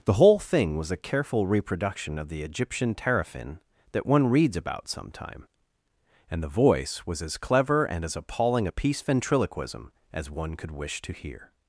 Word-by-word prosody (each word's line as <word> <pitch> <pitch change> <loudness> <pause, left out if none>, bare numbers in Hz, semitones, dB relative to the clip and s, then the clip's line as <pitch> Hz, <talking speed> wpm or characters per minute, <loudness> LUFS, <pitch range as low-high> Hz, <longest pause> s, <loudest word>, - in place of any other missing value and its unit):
The - - +4
whole 205 +4 +9
thing 145 - +1
was 80 +3 -5
a 90 - -2
careful 135 -7 -1
reproduction 95 -5 -2
of 75 0 -8
the 80 -2 -7
Egyptian 110 - -3
teraphin 120 -6 -2 0.3
that - - -3
one 140 0 +5
reads 145 +3 +4
about - - -7
sometime; - - -10 0.8
and 80 - -5
the 80 - -5
voice 70 - +3
was 85 -2 -5
as 80 -2 -5
clever 135 +4 +3
and 85 -9 -5
as 80 - -4
appalling 120 -3 0
a - - -2
piece 140 - -2
ventriloquism 130 -5 -1 0.2
as 80 -2 -7
one 80 +2 -7
could 85 -2 -11
wish 75 0 -7
to - - -9
hear. - - -14
100 Hz, 175 wpm, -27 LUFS, 80-135 Hz, 0.8 s, whole